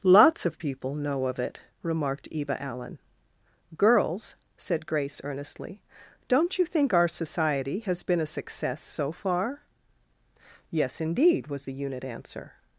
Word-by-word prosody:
"Lots 205 - +9
of 165 -2 -1
people 135 -3 -4
know 140 -3 -1
of 130 0 -3
it," 125 - -3 0.2
remarked 150 -4 -2
Eva 145 -3 -3
Allen. 125 -2 -7 0.8
"Girls," 210 -2 +4 0.2
said 165 -3 -2
Grace 145 -3 -2
earnestly, 145 +7 -8 0.5
"don't 335 +9 +3
you 365 - +5
think 305 - +1
our 175 -1 +6
society 155 -2 -1
has 180 -5 -2
been 175 -2 +2
a 155 - 0
success 150 -2 -5
so 145 -1 -3
far?" 190 - -2 1.1
"Yes, 155 -3 -1
indeed," 260 - +4
was 140 -2 -6
the 135 - -6
unit 135 -1 -5
answer. 125 -3 -8
155 Hz, 140 wpm, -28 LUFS, 140-185 Hz, 1.1 s, Lots